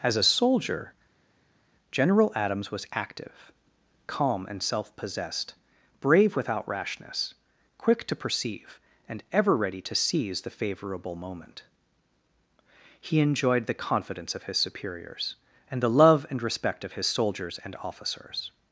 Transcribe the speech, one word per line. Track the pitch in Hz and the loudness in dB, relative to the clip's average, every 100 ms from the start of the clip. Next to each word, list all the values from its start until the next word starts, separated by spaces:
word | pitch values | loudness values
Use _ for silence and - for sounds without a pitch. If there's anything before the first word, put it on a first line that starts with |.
As | 123 110 | 2 2
a | |
soldier, | 95 - 247 254 - 80 - _ _ _ _ _ _ _ _ _ _ | 2 4 4 2 0 -6 -6 _ _ _ _ _ _ _ _ _ _
General | - 147 202 214 208 | 2 4 6 4 2
Adams | 101 98 98 | 0 0 -2
was | 101 - | -8 -6
active, | 110 101 - - - - _ _ _ _ _ - | -6 -6 -10 -14 -18 -20 _ _ _ _ _ -12
calm | - 139 101 95 | -2 0 0 -4
and | 101 | -6
self | - 110 104 - | -4 -4 -6 -10
possessed, | 104 101 82 - - - _ _ _ _ | -8 -6 -6 -8 -10 -14 _ _ _ _
brave | 135 170 208 147 | 4 6 6 2
without | 123 107 - | -2 -4 -2
rashness, | 98 95 - - - - - _ _ _ _ | -6 -6 -10 -10 -8 -8 -12 _ _ _ _
quick | - 233 - | 2 2 0
to | - | -4
perceive | 117 - 117 98 - - _ _ - | -2 -4 -4 -8 -14 -20 _ _ -12
and | 107 - | -12 0
ever | 190 202 135 | 2 4 4
ready | 98 95 | 2 -2
to | - 107 | -6 -2
seize | - 170 104 92 | 0 0 0 -4
the | 92 | -8
favorable | - 107 95 98 92 90 87 | -4 -4 -4 -6 -6 -6 -8
moment. | 90 90 69 - - _ _ _ _ _ _ _ _ _ _ _ - _ | -8 -10 -14 -20 -20 _ _ _ _ _ _ _ _ _ _ _ -20 _
He | - 160 | 0 4
enjoyed | 147 143 127 123 113 | 4 4 2 2 0
the | |
confidence | - - - - 90 85 95 | -6 0 -2 -2 -10 -8 -8
of | |
his | - - | -4 -2
superiors | 95 - 98 87 - - - - _ _ _ | -2 -4 -10 -10 -12 -10 -10 -10 _ _ _
and | 127 | 0
the | 117 | 2
love | 123 160 151 139 | 8 8 8 2
and | 131 | -4
respect | 113 - 104 - | -4 -2 -2 -4
of | 98 | -8
his | - 92 | -4 -2
soldiers | - 110 101 87 - | 0 0 -2 -8 -8
and | 95 90 | -12 -10
officers. | 92 - - - - - - _ _ | -10 -8 -10 -10 -10 -12 -12 _ _